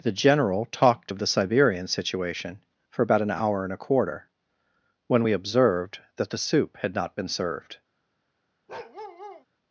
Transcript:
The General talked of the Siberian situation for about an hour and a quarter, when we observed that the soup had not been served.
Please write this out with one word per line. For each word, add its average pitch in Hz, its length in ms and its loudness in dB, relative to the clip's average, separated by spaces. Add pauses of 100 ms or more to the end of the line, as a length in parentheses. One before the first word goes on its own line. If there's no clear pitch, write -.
The 117 100 0
General 117 600 2
talked 120 420 2
of 95 80 -8
the 104 80 -4
Siberian 98 640 2
situation 90 720 -6 (320)
for - 100 -4
about 110 220 2
an 104 80 -2
hour 98 320 -2
and 95 100 -6
a 92 60 -10
quarter, 104 500 -2 (800)
when 117 180 4
we 113 100 2
observed 98 680 0 (160)
that - 140 -4
the 117 80 -6
soup - 400 -2
had 92 180 -6
not 90 180 -6
been 92 140 -8
served. - 500 -8 (1900)